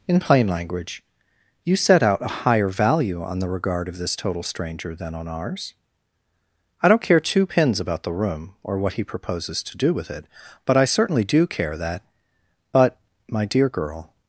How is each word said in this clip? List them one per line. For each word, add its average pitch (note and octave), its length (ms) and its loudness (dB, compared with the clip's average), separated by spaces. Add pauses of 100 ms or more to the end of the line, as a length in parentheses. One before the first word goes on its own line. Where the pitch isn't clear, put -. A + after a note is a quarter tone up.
"In F3+ 120 4
plain C3 280 4
language, F2 560 -4 (600)
you F3+ 120 2
set F#3 260 6
out G#2 220 2
a - 160 -8
higher A2 300 2
value G#2+ 520 0
on F#2 180 -6
the F#2 100 -2
regard F2+ 380 -4
of F2+ 100 -10
this F2 180 -4
total F2 280 -4
stranger E2 520 -8
than E2 180 -8
on E2 140 -10
ours? F2 480 -10 (1040)
I E3+ 60 4
don't A3 160 4
care E3+ 160 4
two F#3+ 260 2
pins C#3 340 2
about E2+ 240 -4
the F2 100 -4
room, F2 500 -4
or G2 160 -4
what G2 140 -2
he A2 100 -6
proposes - 580 -8
to - 160 -16
do D#3+ 160 2
with G2 160 -6
it, D2+ 160 -10 (400)
but C3 120 4
I C3 80 6
certainly C3 380 0
do D3 220 4
care D#2 320 -4
that..." E2+ 260 -6 (680)
"But, C3 260 4 (300)
my A2 160 -2
dear C3 240 2
girl..." D#2 460 -8 (160)